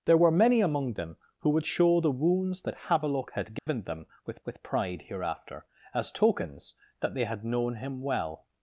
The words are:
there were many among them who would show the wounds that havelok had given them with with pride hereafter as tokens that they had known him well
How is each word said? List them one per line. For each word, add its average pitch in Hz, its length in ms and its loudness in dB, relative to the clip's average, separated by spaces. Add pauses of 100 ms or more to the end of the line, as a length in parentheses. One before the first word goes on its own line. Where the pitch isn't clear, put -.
there 165 120 6
were 165 140 6
many 226 300 6
among 143 320 0
them 85 240 -6 (220)
who 151 120 2
would 156 140 2
show 175 360 4
the 156 100 2
wounds 180 520 0
that - 240 -8
havelok 143 460 0
had 101 200 -4
given 120 300 -4
them 80 240 -6 (180)
with - 200 -10
with - 200 -10
pride 95 400 -2
hereafter 85 640 -8 (280)
as 117 180 -4
tokens 95 640 -2 (240)
that - 140 -4
they 127 120 -2
had 107 200 -6
known 120 300 -2
him 127 260 -8
well 101 440 -4 (180)